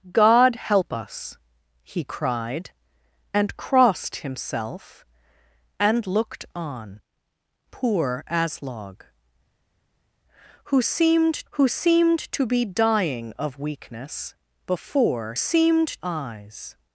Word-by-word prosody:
"God 235 +4 +7
help 205 -5 +1
us!" 115 -2 -7 0.5
he - - -5
cried, 120 +6 -4 0.6
and 205 0 +1
crossed 255 -7 +3
himself, 130 -5 -7 0.7
and 215 +1 +2
looked 215 +4 -2
on 120 - -8 0.7
poor 160 - -1
Aslog, 135 - -4 1.6
who 270 -2 +3
seemed 325 +2 +2
who 280 -2 +3
seemed 335 +4 +3
to 270 - 0
be 245 +1 +1
dying 185 - 0
of 145 -2 -5
weakness 140 -3 -8 0.3
before 165 - -1
seemed 325 - +2
eyes. 115 - -8
180 Hz, 90 wpm, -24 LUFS, -, 1.6 s, God